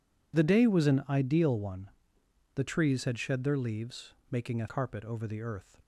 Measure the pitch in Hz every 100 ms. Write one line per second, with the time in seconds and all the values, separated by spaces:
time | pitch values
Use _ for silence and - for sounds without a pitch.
0 | _ _ _ 151 156 208 240 185 147 135
1 | - 139 131 160 160 113 101 92 98 _
2 | _ _ _ _ _ - 131 - 156 127
3 | - 117 - 131 135 143 120 107 120 -
4 | - _ _ 123 120 117 110 - 127 107
5 | 104 117 107 107 117 101 - _